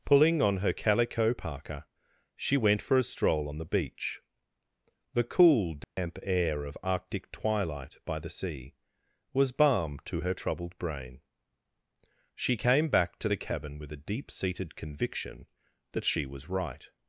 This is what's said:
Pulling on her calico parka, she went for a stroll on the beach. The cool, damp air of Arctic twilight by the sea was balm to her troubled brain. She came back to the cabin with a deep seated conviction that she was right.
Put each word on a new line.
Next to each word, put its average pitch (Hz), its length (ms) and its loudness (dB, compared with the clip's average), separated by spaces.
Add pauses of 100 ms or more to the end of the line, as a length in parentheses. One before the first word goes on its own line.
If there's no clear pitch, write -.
Pulling 151 360 6
on 101 160 4
her 92 160 2
calico 113 600 2
parka, 73 540 -8 (480)
she - 220 -2
went 107 240 2
for - 160 4
a 127 60 4
stroll 80 440 0
on 73 100 -6
the 80 80 -6
beach. - 560 -2 (920)
The 120 100 2
cool, 123 500 6
damp 85 500 -6
air 85 420 0
of 71 180 -8
Arctic 92 480 -4
twilight 82 760 -2
by 80 140 -4
the 78 100 -6
sea 71 460 -6 (580)
was 135 180 2
balm 92 540 2
to 82 160 -4
her 90 120 0
troubled 85 440 -4
brain. 67 440 -6 (1120)
She - 240 -2
came 139 320 2
back 95 300 0
to 107 100 -2
the 101 80 2
cabin 73 420 -6
with 73 140 -8
a 73 120 -10
deep 117 280 -6
seated 92 440 -4
conviction 73 680 -6 (460)
that - 140 -4
she 73 200 -2
was 69 240 -10
right. 87 400 -4 (180)